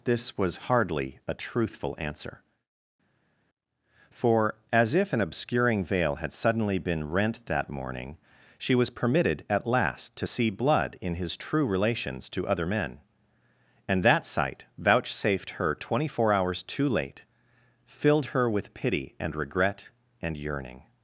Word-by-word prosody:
This 120 -1 0
was 95 -4 -1
hardly 85 - +1
a - - -3
truthful - - -3
answer. 75 -1 -7 1.7
For, 110 -2 +2
as 115 +2 +5
if 195 +2 +2
an - - +2
obscuring 120 -5 +2
veil 85 -4 0
had - - -6
suddenly 110 -4 +1
been 80 -5 -3
rent 110 +6 0
that 70 - -2
morning, 65 +1 -8 0.4
she 130 - +1
was 125 -1 +4
permitted 150 +8 +1
at 100 +2 0
last 115 - 0
to - - 0
see 115 -2 +3
Blood 125 +10 +1
in 90 -2 -4
his 85 -1 -3
true 155 -2 0
relations 95 - -1
to - - -4
other 85 - 0
men, 90 - -2 0.9
and 95 -2 +2
that - - +6
sight, - - -1
vouchsafed 95 -3 +2
her - - -1
twenty 155 - -2
four 115 -6 +2
hours 90 -2 +1
too 140 +8 0
late, 70 - -3 0.6
filled 150 +2 +3
her 125 -2 +1
with 100 -3 -3
pity 65 - -2
and 80 -1 -4
regret 95 +7 -1 0.3
and 80 -2 -4
yearning. 70 -4 -7
100 Hz, 145 wpm, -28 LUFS, 80-120 Hz, 1.7 s, that